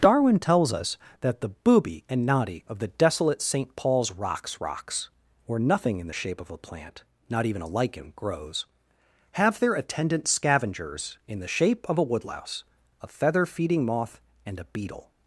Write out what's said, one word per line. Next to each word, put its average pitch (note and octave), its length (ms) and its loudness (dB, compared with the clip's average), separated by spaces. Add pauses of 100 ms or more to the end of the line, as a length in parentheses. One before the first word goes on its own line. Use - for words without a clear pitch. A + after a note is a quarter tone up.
Darwin A#3+ 380 6
tells E3 340 4
us - 240 -6 (240)
that B2 200 0
the A2+ 80 -4
booby A2+ 600 4
and B2 160 0
noddy A#2+ 420 0
of G#2 120 -10
the G#2+ 80 -4
desolate D#3+ 520 2
Saint - 360 -4
Paul's B2+ 360 0
Rocks F2+ 480 -6
Rocks, - 520 -8 (340)
where A#2 140 -2
nothing A#2+ 400 0
in F2 100 -10
the D#2+ 60 -10
shape F2+ 280 -6
of F2 120 -14
a D#2+ 60 -10
plant, - 460 -16 (280)
not A#2 160 0
even G2 160 -4
a D#2+ 40 -10
lichen, F2+ 480 -4
grows, D#2+ 520 -8 (640)
have G#3+ 260 2
their A#3+ 160 2
attendant D#3 540 -2
scavengers, G2+ 920 0 (100)
in G#2+ 120 -8
the F2+ 80 -10
shape A3 420 0
of E3 80 0
a F3 60 2
woodlouse, G#2+ 600 -4 (380)
a - 60 -12
feather E3 400 0
feeding E3 380 0
moth, A#2 360 -4 (240)
and F#2+ 140 -10
a F2 60 -10
beetle. - 440 -10 (160)